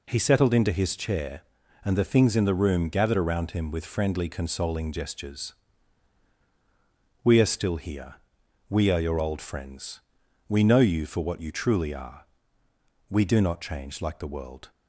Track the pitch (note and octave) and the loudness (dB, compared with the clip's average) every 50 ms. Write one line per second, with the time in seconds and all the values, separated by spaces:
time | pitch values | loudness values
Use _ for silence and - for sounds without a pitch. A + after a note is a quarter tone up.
0 | _ - - A2+ - - C#3+ B2 C#3 A#2+ A#2+ A#2+ A2 G2+ E2+ F#2+ F#2+ - - - | _ -2 -4 -2 2 4 4 4 6 4 4 4 2 2 2 0 -2 -2 -2 -8
1 | - - G#2 E2 D2 C2+ C#2+ D2 _ _ _ _ _ _ _ _ - G2+ F#2+ G2 | -6 -4 -4 -4 -4 -6 -10 -14 _ _ _ _ _ _ _ _ -4 -2 0 0
2 | F#2+ - - C3 C3 A#2+ G2 A#2 G#2 G2 F#2+ F2 G2+ G2 F#2 F2 E2+ D#2+ - F#2+ | 0 2 4 4 4 6 4 2 2 2 2 2 2 2 4 2 0 0 0 0
3 | G#2+ A2 A2+ G2 E2+ E2 E2+ E2+ E2+ E2 - F2 D#2+ D2+ D#2 D#2+ - - - - | 0 2 2 0 0 0 -2 -2 -4 -4 -4 -6 -4 -4 -6 -6 -8 -6 -4 -2
4 | G2+ G2 F#2 F2+ F2 D#2+ - - E2+ E2 - - F2 E2 E2 D#2+ D#2+ D#2 D2+ D#2+ | -2 0 0 -2 -4 -4 -4 -6 -6 -6 -4 -4 -4 -2 -2 -4 -4 -6 -6 -8
5 | D2 - - - - C#2 C#2+ C#2+ - - _ _ _ _ _ _ _ _ _ _ | -10 -10 -12 -12 -14 -14 -14 -14 -16 -16 _ _ _ _ _ _ _ _ _ _
6 | _ _ _ _ _ _ _ _ _ _ _ _ _ _ _ _ _ _ _ _ | _ _ _ _ _ _ _ _ _ _ _ _ _ _ _ _ _ _ _ _
7 | _ _ _ _ _ A#2+ A#2 A#2 A2 - - - - F#2 E2+ D#2 - F2+ D2 C2+ | _ _ _ _ _ 6 6 6 6 4 0 -4 -4 -4 -4 -4 -8 -10 -12 -12
8 | C2 B1+ C2+ _ _ _ _ _ _ _ _ _ _ _ G2 G#2+ G#2 G2 F2+ E2+ | -14 -16 -18 _ _ _ _ _ _ _ _ _ _ _ 2 4 4 4 4 2
9 | E2 E2 E2 D#2+ D#2 D#2 D#2 D#2 - - - C#2+ C2+ C2+ C2+ C2+ - - - - | 0 0 0 0 -2 -2 -4 -8 -10 -10 -10 -10 -10 -12 -16 -16 -16 -16 -18 -18
10 | _ _ _ _ _ _ _ _ _ _ G#2 G#2+ G#2+ G#2+ A#2 C3 C3 G2+ E2 D#2+ | _ _ _ _ _ _ _ _ _ _ 2 4 6 6 6 6 6 4 2 -2
11 | D2+ - - - D#2 E2 F2 - D#2+ D#2 - - - B2 A2+ F#2 D#2+ D2+ D2 C2+ | -4 -4 -6 -6 -4 -4 -6 -6 -10 -10 -8 -4 0 0 0 0 -2 -4 -6 -10
12 | C2 B1 C2 - _ _ _ _ _ _ _ _ _ _ _ _ _ _ _ _ | -12 -14 -18 -20 _ _ _ _ _ _ _ _ _ _ _ _ _ _ _ _
13 | _ _ G2 G#2 G#2+ F2 A#2 A2 G2 F2 E2+ - - - D#2+ C#2 C2+ C#2 - - | _ _ 0 0 2 2 4 2 2 2 0 -4 -8 -10 -10 -10 -10 -12 -10 -8
14 | - D#2 - _ - C#2+ D2 C#2 C2 B1+ B1+ C2+ - - _ _ _ | -8 -8 -6 _ -12 -10 -10 -10 -12 -12 -16 -20 -20 -20 _ _ _